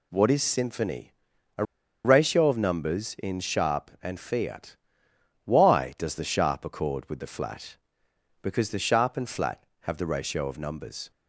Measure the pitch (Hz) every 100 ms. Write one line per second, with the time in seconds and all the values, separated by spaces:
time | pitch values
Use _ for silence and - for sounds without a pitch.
0 | _ 90 110 143 - - 123 - 101 64
1 | - _ _ _ _ - 104 _ _ _
2 | 117 135 156 170 151 117 98 85 76 90
3 | 110 - 98 92 - 104 78 73 - -
4 | 90 92 - 123 80 52 - - _ _
5 | _ _ _ _ - 127 190 92 65 -
6 | 80 - 76 - 80 71 76 - 76 67
7 | - 65 - - 62 52 - - _ _
8 | _ _ _ _ 98 107 107 101 - 117
9 | 123 - 123 - 71 - _ _ - 78
10 | 85 71 69 80 69 67 76 76 57 -
11 | - _